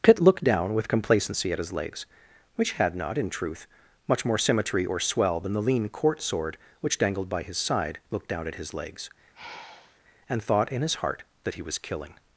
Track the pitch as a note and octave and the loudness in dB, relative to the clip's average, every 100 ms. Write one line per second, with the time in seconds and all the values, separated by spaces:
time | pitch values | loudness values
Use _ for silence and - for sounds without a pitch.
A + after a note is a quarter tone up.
0 | - A3+ F3 - B2+ F#2+ F#2 A2 - A2+ | 8 10 8 6 2 2 2 -2 0 0
1 | - A2 - F#2+ F#2+ E2 E2+ F2 D#2 - | 4 4 4 -4 -2 -2 -4 -4 -6 -10
2 | - - - - _ - A3+ - F2+ F2 | -16 -20 -20 -20 _ -4 -4 2 0 0
3 | D#2 C3 - - E2 E2 - _ _ _ | -4 -2 -4 -4 -6 -6 -16 _ _ _
4 | - B2+ B2 A2 - A2+ - G2 F#2 F2+ | -2 0 2 0 2 2 2 0 0 -2
5 | - - G2 E2+ F#2+ G#2 G#2+ B2+ G#2 - | -2 2 2 2 -2 0 2 0 -2 0
6 | D3+ D3+ - F2 D#2+ - - _ - - | 0 0 -4 -4 -4 -8 -20 _ -4 0
7 | G2+ G2 F#2+ F#2 G2 F2 - B2 D#2 D#2+ | 0 0 -4 -6 -4 -6 -2 0 -2 -6
8 | _ G#2 - F2 D#2+ - D#2 E2 D#2 E2 | _ -8 -4 -6 -6 -8 -10 -8 -10 -12
9 | - - _ - - - - - - _ | -16 -18 _ -18 -16 -16 -18 -20 -20 _
10 | _ _ - A#2+ - G#2+ A2 B2 D#3+ - | _ _ -6 -4 2 2 2 -2 -4 -2
11 | C#2 - - _ F2 - D#2+ - - E2 | -4 -6 -12 _ -8 -6 -8 -8 -6 -8
12 | C#2 - _ | -10 -18 _